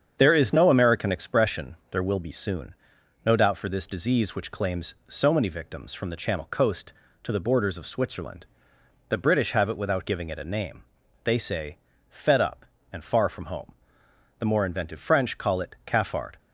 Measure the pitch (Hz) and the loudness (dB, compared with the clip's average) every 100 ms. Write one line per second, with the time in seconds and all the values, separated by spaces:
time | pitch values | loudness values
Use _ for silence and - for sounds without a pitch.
0 | _ - 135 165 123 156 175 127 123 113 | _ 4 6 6 4 6 6 8 6 4
1 | 101 90 - 117 110 - 65 - _ 95 | 0 -2 0 2 2 0 -10 -16 _ -4
2 | 92 98 80 - - 90 67 - _ _ | 0 -2 -4 -6 -4 -4 -6 -18 _ _
3 | _ _ 113 113 101 98 98 95 - 92 | _ _ 2 4 4 2 -4 -4 -6 -6
4 | 113 123 104 - - - 95 87 82 - | 0 0 0 -4 -10 -4 -4 -2 -6 -12
5 | _ - 143 165 101 82 80 73 53 - | _ 0 2 2 0 -4 -12 -14 -12 -10
6 | 95 82 - 92 67 - 123 92 - _ | -8 -6 -4 -4 -6 0 0 0 -8 _
7 | _ _ - 101 101 127 101 85 80 - | _ _ -6 -4 0 0 0 -4 -8 -4
8 | 127 - 69 - - _ _ _ _ _ | -4 -4 -10 -14 -20 _ _ _ _ _
9 | _ 104 143 165 113 113 101 95 101 95 | _ -2 2 2 2 0 0 -2 -2 -2
10 | - 90 82 76 76 101 87 - _ _ | -2 -4 -4 -8 -6 -6 -6 -12 _ _
11 | _ _ - 120 - 85 76 - _ _ | _ _ -2 0 -2 -4 -6 -12 _ _
12 | _ - - 135 98 - _ _ _ 87 | _ -4 2 2 2 -4 _ _ _ -14
13 | - 117 101 - 80 82 - _ _ _ | 0 0 0 -4 -10 -10 -12 _ _ _
14 | _ _ _ _ 110 107 95 87 82 80 | _ _ _ _ -2 0 0 -4 -8 -10
15 | - 156 123 - 110 92 85 - - 117 | 0 2 2 -4 -2 -2 -4 -10 -2 -2
16 | 101 78 52 - _ | 0 -6 -8 -16 _